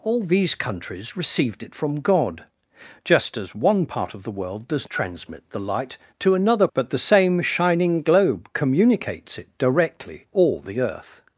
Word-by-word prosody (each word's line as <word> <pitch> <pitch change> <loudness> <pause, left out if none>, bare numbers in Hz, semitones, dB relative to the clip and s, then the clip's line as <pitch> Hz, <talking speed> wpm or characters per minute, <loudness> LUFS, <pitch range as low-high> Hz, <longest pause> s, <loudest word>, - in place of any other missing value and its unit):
All 230 +2 0
these 185 -1 +2
countries 95 +2 -7
received 135 - -1
it - - -14
from 150 -1 -3
God, 145 - +1 0.6
just - - +2
as - - -7
one 185 - +2
part 130 - -6
of 100 - -15
the 115 - -7
world 100 +2 -8
does 150 -3 -3
transmit 85 -4 -7
the 110 - -7
light 125 +7 -5 0.2
to 190 -1 +4
another 200 +1 +4
but 130 -2 -2
the 135 - -1
same 180 +4 +4
shining 175 -2 +1
globe 185 +5 +3
communicates 190 - +1
it - - -19
directly 145 +7 -1
all 185 -4 +2
the 100 +6 -6
earth. 125 - -6
155 Hz, 165 wpm, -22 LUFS, 115-185 Hz, 0.6 s, to